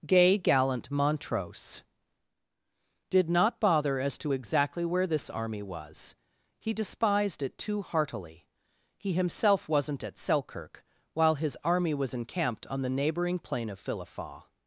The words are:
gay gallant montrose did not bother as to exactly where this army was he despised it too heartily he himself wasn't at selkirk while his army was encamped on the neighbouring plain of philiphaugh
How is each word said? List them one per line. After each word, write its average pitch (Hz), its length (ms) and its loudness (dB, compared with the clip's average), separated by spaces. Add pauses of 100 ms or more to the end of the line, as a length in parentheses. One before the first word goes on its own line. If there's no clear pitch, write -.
gay 185 340 6
gallant 131 500 2
montrose 143 920 -2 (1300)
did 180 180 4
not 175 300 2
bother 147 400 2
as 139 180 -2
to 147 160 -2
exactly 143 540 0
where 180 200 0
this 160 240 -2
army 110 320 -4
was 80 520 -10 (440)
he 220 140 -4
despised 208 720 0
it 131 160 -4
too - 240 -4
heartily 101 640 -4 (480)
he 196 160 -4
himself 185 560 2
wasn't 143 360 0
at 101 140 -8
selkirk - 680 -4 (300)
while 160 200 2
his 143 300 -2
army 175 300 2
was 139 200 -2
encamped 120 540 -4
on 135 140 -2
the 131 60 -2
neighbouring 156 500 0
plain 120 300 -4
of 98 120 -8
philiphaugh 87 680 -8 (220)